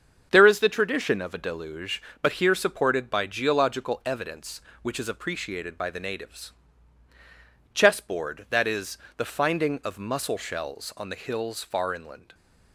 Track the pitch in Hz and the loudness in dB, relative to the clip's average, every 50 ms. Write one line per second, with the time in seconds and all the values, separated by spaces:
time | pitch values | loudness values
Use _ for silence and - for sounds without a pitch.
0 | _ _ _ _ _ _ - 185 202 208 208 - 220 214 - - 214 180 - - | _ _ _ _ _ _ 10 12 12 12 10 8 2 2 2 2 0 0 0 -4
1 | - - 117 98 90 90 92 87 78 92 85 82 82 78 78 80 90 98 - - | 0 0 0 0 0 -8 -8 -6 -6 -6 -6 -6 -8 -10 -10 -10 -8 -8 -8 -8
2 | - - - _ - 147 - - 180 185 190 185 - 180 - - 139 131 127 131 | -10 -20 -10 _ 0 0 2 4 2 2 2 2 0 -4 0 2 2 2 2 0
3 | 123 117 - 104 101 98 98 107 127 147 147 143 139 131 120 131 - - 117 - | -2 -2 -2 -2 -2 -2 -6 -2 0 2 4 4 2 2 0 -4 -4 -6 -6 -4
4 | _ 131 135 117 95 80 78 80 - - - - - - - - - 120 117 - | _ -6 -4 -4 -6 -10 -10 -12 -14 -14 -14 -14 -18 -20 -20 -8 -8 -6 -6 -4
5 | 117 113 101 - - 175 175 - - - 95 90 85 87 82 - 90 90 85 90 | -6 -6 -8 -6 -6 -8 -6 -6 -6 -6 -6 -6 -8 -8 -6 -6 -6 -6 -4 -6
6 | 92 95 98 87 82 - - - - - - _ _ _ _ _ _ _ _ _ | -8 -6 -8 -8 -10 -14 -14 -18 -18 -18 -18 _ _ _ _ _ _ _ _ _
7 | - _ - - - - - - - - _ _ _ _ _ - - 202 - - | -20 _ -20 -20 -20 -20 -20 -20 -20 -20 _ _ _ _ _ 6 6 6 6 4
8 | - - 98 85 80 73 76 78 - _ 117 117 117 113 110 104 95 - - - | -8 -6 -6 -4 -4 -6 -8 -12 -8 _ 0 0 2 2 -2 -4 -6 -8 -12 -14
9 | - - _ - 117 - - - 143 156 165 170 156 147 143 135 - 107 95 101 | -16 -20 _ -8 -8 -6 -2 0 0 0 2 0 0 -2 -2 -4 -6 -10 -8 -8
10 | 98 110 131 139 - - 113 - - - - 82 80 71 71 - - - - - | -6 -6 -4 -4 -2 -4 -4 -6 -6 -8 -6 -6 -6 -8 -10 -12 -14 -14 -10 -10
11 | 104 95 92 - - - 120 113 113 113 110 - - - - 92 92 92 90 85 | -10 -10 -10 -10 -6 -6 -4 -4 -4 -6 -6 -10 -10 -4 -2 -2 0 -2 -4 -6
12 | 80 78 67 64 - _ - _ _ _ _ _ _ _ | -10 -14 -18 -18 -20 _ -20 _ _ _ _ _ _ _